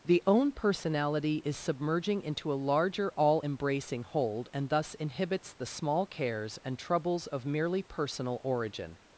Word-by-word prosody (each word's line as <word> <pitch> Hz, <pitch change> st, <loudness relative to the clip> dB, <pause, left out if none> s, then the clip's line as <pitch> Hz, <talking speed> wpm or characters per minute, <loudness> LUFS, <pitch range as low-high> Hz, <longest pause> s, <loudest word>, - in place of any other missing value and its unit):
The 175 Hz, 0 st, +5 dB
own 235 Hz, +9 st, +6 dB
personality 155 Hz, -, +1 dB
is 145 Hz, 0 st, -1 dB
submerging 165 Hz, +7 st, 0 dB
into 150 Hz, 0 st, -3 dB
a 140 Hz, -, 0 dB
larger 160 Hz, +9 st, +2 dB
all 150 Hz, +1 st, +5 dB
embracing 140 Hz, -3 st, -2 dB
hold 110 Hz, +3 st, -1 dB
and 140 Hz, -1 st, -3 dB
thus 150 Hz, +1 st, +1 dB
inhibits 185 Hz, +5 st, -3 dB
the 125 Hz, -, -8 dB
small 160 Hz, +9 st, 0 dB
cares 115 Hz, -, -3 dB
and 130 Hz, -1 st, -6 dB
troubles 175 Hz, +3 st, 0 dB
of 140 Hz, -3 st, -5 dB
merely 165 Hz, +6 st, 0 dB
personal 130 Hz, -7 st, -3 dB
origin. 110 Hz, -10 st, -3 dB
150 Hz, 150 wpm, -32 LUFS, 135-175 Hz, -, own